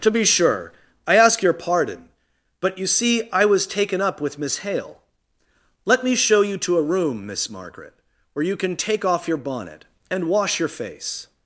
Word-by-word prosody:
"To 220 - +5
be 225 0 +1
sure; 205 - +3 0.3
I - - +4
ask 230 -1 +7
your 175 -3 +4
pardon; 175 +1 -3 0.5
but 190 +1 -3
you 190 - -4
see 235 +1 +2
I 205 - +3
was 200 -2 +3
taken 200 -2 -2
up 195 -5 -1
with 145 0 -6
Miss 145 -2 -2
Hale. 200 - -7 0.8
Let 255 0 +3
me 255 0 +1
show 215 -4 +5
you 200 -1 -1
to 175 -2 0
a 165 - +3
room, 150 - -2
Miss 100 +1 -4
Margaret, 95 -4 -16 0.4
where 145 - -3
you 195 +4 -2
can 185 -1 -3
take 215 +2 -2
off 175 -2 0
your 165 -1 -1
bonnet, 120 - -10 0.2
and 185 -2 -3
wash 200 +2 +1
your 160 -2 -1
face. - - -9
185 Hz, 195 wpm, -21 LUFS, 155-210 Hz, 0.8 s, ask